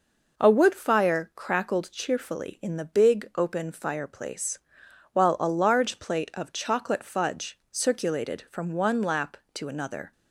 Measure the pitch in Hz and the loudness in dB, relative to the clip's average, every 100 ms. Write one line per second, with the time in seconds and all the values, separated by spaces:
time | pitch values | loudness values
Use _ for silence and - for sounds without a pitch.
0 | _ _ _ _ 214 220 370 - - 220 | _ _ _ _ 6 8 4 4 0 4
1 | 185 165 170 - - 185 202 185 175 - | 4 0 -4 -14 -2 -2 0 -4 -4 -10
2 | - 247 - 156 - - - 165 156 202 | -4 -4 -4 -8 -8 -8 -6 -6 -2 6
3 | 226 220 - - 175 175 165 - 156 151 | 6 6 -2 -2 -2 -2 -6 -6 -6 -6
4 | 143 - 65 - - - _ _ - - | -8 -10 -12 -8 -8 -8 _ _ -20 -20
5 | _ 185 185 - 165 165 196 240 247 - | _ 4 4 4 0 2 4 4 0 -6
6 | - 165 - - 160 - - 233 240 226 | -4 -4 -4 -10 -10 -8 -2 -4 -2 -6
7 | - 190 170 170 - - _ - - 240 | -4 -4 -4 -4 -12 -16 _ -2 -2 0
8 | 175 151 - 82 - - 170 165 202 233 | -2 -4 -6 -8 -10 -8 -6 0 0 0
9 | 190 156 143 - _ - 143 143 139 76 | 0 -2 -4 -12 _ -10 -8 -6 -8 -8
10 | - _ _ | -12 _ _